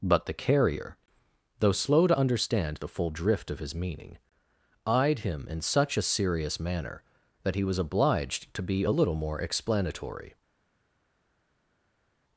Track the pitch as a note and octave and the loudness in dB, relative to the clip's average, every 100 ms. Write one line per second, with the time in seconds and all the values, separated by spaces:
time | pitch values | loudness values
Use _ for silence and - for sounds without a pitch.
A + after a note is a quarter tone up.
0 | F#2+ E2+ - - - C#3+ A2 C#2+ - - | 4 2 2 -4 2 4 2 0 -8 -14
1 | _ _ _ _ _ _ G#2+ F#2+ - C#3 | _ _ _ _ _ _ 2 2 4 4
2 | F3+ D#3+ C3+ A#2+ - A2+ D#2 D#2 E2 - | 6 4 2 2 2 0 0 -4 -8 -2
3 | E2+ D#2 F2 G2+ - D2 D2+ D#2+ F2+ D2 | -2 0 2 2 0 -6 -6 -4 -4 -6
4 | - - _ _ _ _ _ _ - B2 | -14 -20 _ _ _ _ _ _ 0 2
5 | C#3+ C#3 G#2+ D#2 C2 D#2+ - C#3+ C#3+ - | 2 0 -2 -4 -6 -6 0 0 2 0
6 | - - F#2+ E2 D2+ - E2+ F2+ B1 - | -2 0 0 0 -2 -4 -4 -4 -6 -12
7 | _ _ _ _ G2 F#2 F#2+ F2+ D#2+ F#2+ | _ _ _ _ -2 0 0 0 0 2
8 | C#3+ G2+ C#2+ - - - F2+ F#2+ E2+ D3+ | 2 2 -2 -6 -8 -8 -2 0 2 2
9 | A#2+ D#2+ D2+ D2+ - - - G#2+ F2 - | 2 0 -2 -4 -4 -4 -2 0 -2 -4
10 | C2+ - E2 - _ _ _ _ _ _ | -10 -10 -14 -20 _ _ _ _ _ _
11 | _ _ _ _ _ _ _ _ _ _ | _ _ _ _ _ _ _ _ _ _
12 | _ _ _ | _ _ _